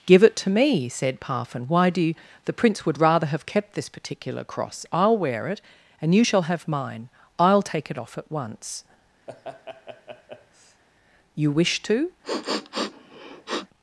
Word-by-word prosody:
"Give 185 +3 +10
it 225 - +9
to - - -1
me," 210 - +3
said 130 0 -3
Parfen. 125 -1 -6
"Why? 180 +3 +4
do 180 - -1
you," 165 0 +1 0.3
The - - -3
prince 225 -6 +1
would 155 -3 0
rather 160 0 +5
have 160 +1 -5
kept 205 0 -3
this 155 -5 -5
particular 60 +1 -10
cross. - - -8
"I'll 200 +7 +5
wear 130 - -3
it; 195 +3 -5 0.4
and 160 +4 +3
you 225 - +8
shall 205 -5 +4
have 170 -1 -4
mine. 125 -5 -5 0.3
I'll 195 +4 +6
take 160 -7 -6
it - - -7
off 115 - -13
at - - -12
once." 140 -8 -8 2.5
"You 150 -1 +1
wish 170 +4 +2
to 295 - 0
165 Hz, 150 wpm, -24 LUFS, 140-195 Hz, 2.5 s, Give